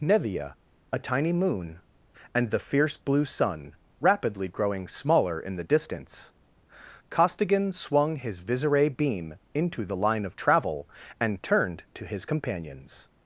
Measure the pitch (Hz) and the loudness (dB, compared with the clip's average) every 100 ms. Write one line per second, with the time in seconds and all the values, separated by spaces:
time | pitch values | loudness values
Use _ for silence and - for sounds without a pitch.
0 | 147 208 120 87 71 - _ _ _ 127 | 4 2 2 -4 -6 -12 _ _ _ -6
1 | - 127 160 170 185 104 85 82 _ _ | -2 0 2 0 0 -2 -6 -12 _ _
2 | _ - - 123 117 107 - 135 147 - | _ -20 -4 -2 0 -2 0 2 2 0
3 | - 143 147 - 120 80 71 - _ _ | 0 0 0 0 0 -2 -12 -20 _ _
4 | 165 202 120 98 95 - 104 98 92 - | 2 2 -2 -2 -6 0 0 -2 -6 -6
5 | 143 165 92 82 - 92 85 151 - 80 | 2 2 2 -2 -6 -6 0 0 0 -10
6 | 65 - - _ _ _ _ - - - | -10 -14 -16 _ _ _ _ -20 -20 -20
7 | _ - 175 - 185 196 196 180 - 143 | _ 4 4 4 2 2 2 -4 2 2
8 | 151 156 120 90 90 127 147 143 147 131 | 4 -2 -6 -6 -2 0 2 4 4 2
9 | 147 98 80 80 _ 143 175 - 95 95 | 0 0 -6 -12 _ -2 -2 -2 -4 0
10 | 104 110 98 - - 160 101 76 - - | 2 2 -2 -2 4 4 2 -6 -8 -18
11 | - - 113 98 - 208 104 85 - - | -20 -2 -2 -2 0 2 2 -4 -12 -14
12 | 107 101 - 151 139 90 78 67 69 - | -8 -8 -4 -4 -2 -6 -8 -12 -16 -18
13 | - _ | -18 _